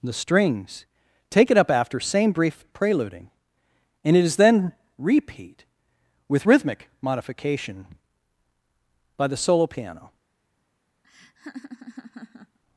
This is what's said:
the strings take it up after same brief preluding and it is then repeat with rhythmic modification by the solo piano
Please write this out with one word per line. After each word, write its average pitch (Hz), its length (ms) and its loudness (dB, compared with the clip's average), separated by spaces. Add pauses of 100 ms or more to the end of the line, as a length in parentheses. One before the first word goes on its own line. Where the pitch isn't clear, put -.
the 123 100 -8
strings 156 720 -2 (440)
take 240 220 4
it 233 60 6
up 196 120 4
after 123 300 -2
same 208 320 0
brief 165 420 -4
preluding 110 560 -4 (760)
and 156 120 4
it 180 80 6
is 165 120 -2
then 202 380 4 (240)
repeat 143 680 -4 (600)
with 143 200 0
rhythmic 190 440 2 (120)
modification 131 880 -6 (1300)
by 139 100 -2
the 131 100 -6
solo 170 300 2
piano 90 440 -14 (2750)